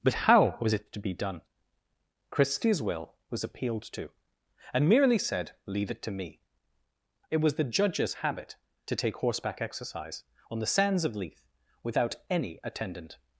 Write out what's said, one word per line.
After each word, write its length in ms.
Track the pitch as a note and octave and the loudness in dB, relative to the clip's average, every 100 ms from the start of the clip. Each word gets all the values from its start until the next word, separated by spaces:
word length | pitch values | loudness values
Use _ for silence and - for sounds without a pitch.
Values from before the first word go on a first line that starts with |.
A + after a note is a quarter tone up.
But 100 | C3 - | 2 2
how 320 | - A3+ A2+ - | 6 6 6 2
was 160 | A2+ | 0
it 200 | G#2 _ | 0 _
to 80 | G#2 | -6
be 120 | G2+ | -6
done? 280 | F2 G2+ F2+ _ _ _ _ _ _ _ _ _ | -4 -4 -6 _ _ _ _ _ _ _ _ _
Christie's 500 | - C3+ - A3+ F3+ | 2 2 2 0 2
Will 340 | G#2 E2 E2 _ _ | 0 -4 -6 _ _
was 120 | A#2 | -6
appealed 400 | G#2 - B2 A2+ - | -6 -4 -4 -4 -6
to, 180 | - D#2 _ _ _ _ _ - | -10 -10 _ _ _ _ _ -4
and 160 | B2+ D3 | 2 6
merely 300 | B3 C4+ A#3+ | 6 6 4
said 320 | - F#2+ E2+ - - | 0 -4 -4 -10 -4
"Leave 240 | G2+ G2+ | -2 -2
it 120 | A#2 | -4
to 80 | - | -6
me." 280 | F#2+ F2 - _ _ _ _ _ _ _ _ _ | -6 -6 -10 _ _ _ _ _ _ _ _ _
It 80 | D#3+ | 2
was 140 | D#3 | 2
the 100 | D3+ | 2
judge's 500 | C3+ A#2 G3+ - A2 - | -2 2 0 0 -2 -2
habit 360 | D3+ - - - _ _ - | -4 -4 -10 -18 _ _ -6
to 80 | B2 | -2
take 200 | A#2 - | -2 0
horseback 460 | B2 A2+ A2 - | -2 0 -6 -6
exercise 600 | A2+ - A#2+ E2+ D#2+ - _ _ _ | -8 -8 -10 -10 -10 -12 _ _ _
on 80 | A2+ | -4
the 80 | A2 | 0
sands 400 | - G3+ F#3+ D#3 | 2 2 2 0
of 100 | G#2 | -2
Leith 300 | F2+ _ _ _ _ _ | -6 _ _ _ _ _
without 340 | A#2+ C3 A#2 - _ | -2 0 0 -4 _
any 300 | F3 G#2+ E2 | -2 -2 -6
attendant. 540 | - - G#2 F2 E2 - _ | -10 -6 -6 -6 -12 -18 _